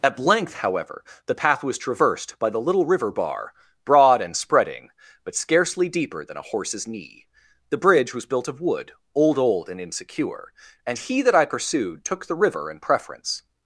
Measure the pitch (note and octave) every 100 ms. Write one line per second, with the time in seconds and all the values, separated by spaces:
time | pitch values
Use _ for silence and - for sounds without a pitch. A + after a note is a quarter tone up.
0 | C#3 B2 C3+ A3+ F#3 - G#2 F#2 D#2 -
1 | - - - - D3+ C#3 C3+ A#2 - A#2
2 | B2+ F2+ - - A2 A2 C3 F#3+ D#3 F3+
3 | G#2+ G#2 E2 A1+ A1 _ _ _ - C#3+
4 | C3+ A#2+ F2 D#2+ - D3 E2+ B1 B1+ _
5 | - _ - - - E3 F3 - F3+ E3+
6 | D3 D#2+ D2 D2 - G#2 F2 G#2+ A2 A2
7 | D2+ - _ _ _ _ _ C#3 F#3+ E3+
8 | B2 A#2+ - B2+ B2 C3 E3+ E2 - _
9 | _ C#3+ D#3 C#3 B2+ F#2 D#2+ F#2 F2 -
10 | - - A2+ - - _ - _ - A#2+
11 | - B3+ B3+ F3+ D3 A#2+ - D#3 F#2+ D#2
12 | - F#3 - E3 F#3+ D#2 D#2 D#2 - C#3
13 | - A#1+ - - _ _